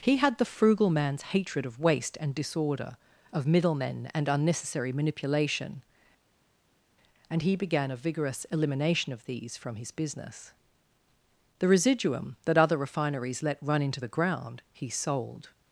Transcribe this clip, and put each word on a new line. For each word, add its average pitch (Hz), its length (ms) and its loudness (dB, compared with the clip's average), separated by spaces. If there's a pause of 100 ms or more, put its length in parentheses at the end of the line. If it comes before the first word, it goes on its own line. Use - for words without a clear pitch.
He 269 160 4
had 262 220 2
the 240 60 4
frugal 214 440 4
man's 147 320 0
hatred 180 420 -2
of 120 160 -10
waste 147 400 2
and 143 140 -4
disorder, 143 640 -4 (340)
of 147 140 -4
middlemen 135 720 2
and 147 120 0
unnecessary 143 640 0
manipulation, 143 920 -2 (1500)
and 165 100 0
he 190 160 2
began 156 340 0
a' 131 60 -6 (100)
vigorous 151 460 -4
elimination 151 580 0
of 117 140 -10
these 117 320 -8
from 117 200 -8
his 117 140 -10
business. - 640 -8 (1040)
The 185 100 2
residuum 190 760 4
that 165 140 6
other 160 180 6
refineries 139 680 -2
let 147 200 0
run 147 180 2
into 139 220 -2
the 123 80 -6
ground, 151 520 -2 (120)
he 131 160 -8
sold. 120 600 -4 (200)